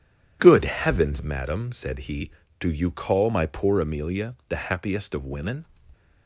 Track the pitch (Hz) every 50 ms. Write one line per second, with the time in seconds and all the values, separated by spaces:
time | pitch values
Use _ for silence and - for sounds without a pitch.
0 | _ _ _ _ _ _ _ - - 180 156 107 - - - - - 160 139 95
1 | 78 71 73 73 71 76 73 67 65 67 78 101 120 123 120 - - 67 65 65
2 | 65 - 73 71 - - - _ _ _ _ _ - 87 78 73 87 90 - -
3 | - - 101 95 104 117 117 90 80 76 - - - 98 101 95 80 76 78 73
4 | 76 82 92 98 107 117 123 _ _ _ - - - - 95 87 - 107 95 104
5 | - - - 73 69 67 69 73 76 98 127 151 165 _ - _ - - - _
6 | _ _ _ _ _